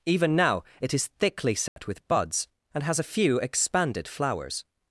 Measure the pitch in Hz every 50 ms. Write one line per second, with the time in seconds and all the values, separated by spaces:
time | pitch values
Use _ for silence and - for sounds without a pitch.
0 | _ 170 175 175 170 160 156 170 180 147 104 92 - - - - - 127 143 139
1 | - - _ _ 208 196 - - - 127 107 - - - _ - - - 98 -
2 | _ _ 170 113 87 80 - - - _ _ _ _ _ _ 151 143 165 160 165
3 | 156 - - 220 208 151 123 123 - 131 - - - - - 185 175 143 113 90
4 | 80 - - - 143 139 113 80 69 65 - - - _ _ _ _ _